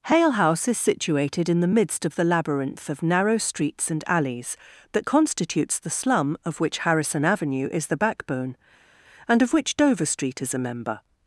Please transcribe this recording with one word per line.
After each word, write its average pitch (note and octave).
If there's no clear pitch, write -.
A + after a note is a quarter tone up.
Hale E4
House E3+
is A#3+
situated D#3+
in E3+
the F3
midst G#3+
of D#3
the F3+
labyrinth D#3
of D3
narrow F#3+
streets -
and D#3
alleys C3
that -
constitutes -
the E3
slum D#3+
of E3
which D#3+
Harrison D#3
Avenue C#3+
is D#3+
the D#3
backbone, C3
and A#3
of B3+
which -
Dover B3+
Street -
is C3
a C3
member. A#2+